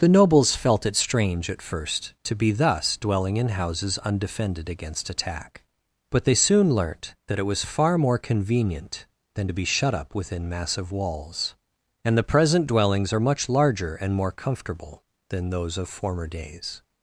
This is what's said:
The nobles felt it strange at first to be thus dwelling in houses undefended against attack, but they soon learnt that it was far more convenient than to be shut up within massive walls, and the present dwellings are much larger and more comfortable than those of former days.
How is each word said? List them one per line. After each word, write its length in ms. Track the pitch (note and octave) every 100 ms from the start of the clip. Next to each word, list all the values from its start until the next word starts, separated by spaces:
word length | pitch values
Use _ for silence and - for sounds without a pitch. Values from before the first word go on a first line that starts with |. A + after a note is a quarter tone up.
The 180 | E3+ F#3+
nobles 360 | G3 D#3 B2
felt 320 | - C3+ G#2+ G#2+
it 80 |
strange 520 | G2+ - A#2+ G2+ F2 E2+
at 140 | -
first 540 | - F2 D2+ - - _
to 120 | -
be 160 | G#2+ A2
thus 460 | G#2 D#3 E2+ - -
dwelling 400 | G#2 G2 F#2+ G#2+
in 120 | B2
houses 500 | F#2 F2 E2+ G2 -
undefended 680 | G#2 G2+ G2+ - G#2 E2+ D#2+
against 440 | E2+ E2 D#2 -
attack, 520 | F#2 - D#2+ - - _ _ _ _ _
but 160 | B2+
they 80 | -
soon 400 | A#2+ - G#3 F#3+
learnt 400 | A2+ E2 - - - -
that 100 | G2+
it 80 |
was 280 | G2+ G2 -
far 260 | - D#3 F3
more 180 | C3+ A#2+
convenient 880 | - A2 G2 A#2+ G#2+ D2+ E2 - - _ _
than 120 | -
to 80 | G2
be 120 | F2+
shut 280 | F2+ - C#3
up 220 | E2+ D2
within 340 | G#2 F#2 F2 F2
massive 440 | E2+ F2 - F2+
walls, 640 | G2 F#2+ D#2 D#2 - - - _ _ _ _
and 120 | A#2 A2+
the 60 |
present 420 | A2 D3 D#3+ F3+
dwellings 460 | C#3+ A2+ G2+ G2 G2
are 80 | G#2+
much 300 | B2 C#3+ -
larger 480 | C3 D3 G2+ E2+ D#2+
and 180 | G2
more 160 | G2 F#2+
comfortable 720 | - C3+ B2+ - E2+ - D#2 _ _ _
than 180 | F#2 F2+
those 280 | F2+ E2+ F2
of 120 | F2+
former 380 | - G2+ F2 E2
days. 540 | E2 D#2 E2 - - _ _